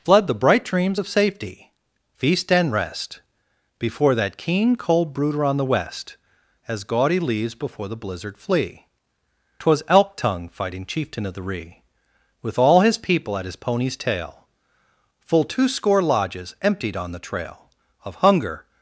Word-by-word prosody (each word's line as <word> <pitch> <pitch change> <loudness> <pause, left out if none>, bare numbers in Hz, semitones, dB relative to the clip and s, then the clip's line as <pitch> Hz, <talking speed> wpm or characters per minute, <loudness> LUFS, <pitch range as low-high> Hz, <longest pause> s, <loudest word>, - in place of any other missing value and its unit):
Fled 200 +4 +7
the - - -1
bright 135 - +4
dreams 190 +2 0
of 205 -1 -3
safety, 200 - -1 0.4
feast 175 +6 +1
and 180 -3 +4
rest 90 -7 -4 0.6
Before 120 +4 +2
that 100 -4 -2
keen, 210 +9 +1
cold 170 -6 +1
brooder 145 +2 -1
on 140 -1 +1
the 140 - 0
West, 125 -9 -3 0.5
As 110 -4 -5
gaudy 130 - +1
leaves 115 -7 -3
before 115 -7 -8
the 115 - -8
blizzard 100 -1 -10
flee. - - -2 0.7
'Twas 155 -2 +3
Elk 195 +3 +6
Tongue, 85 -8 -3
fighting 95 +1 -7
chieftain 145 -8 -5
of 95 - -8
the 95 - -10
Ree, 85 -3 -9 0.6
With - - -4
all 160 +8 +8
his 225 +1 +5
people 165 - -1
at 95 - -5
his 90 -2 -9
pony's 125 +1 -3
tail - - -5 0.7
Full 165 -1 +2
two 260 - +1
score 200 -6 +2
lodges 95 - -1
emptied 180 - 0
on 90 -2 -6
the 90 - -10
trail 85 - -9 0.3
Of - - -11
hunger 190 -3 +3
135 Hz, 160 wpm, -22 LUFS, -, 0.7 s, all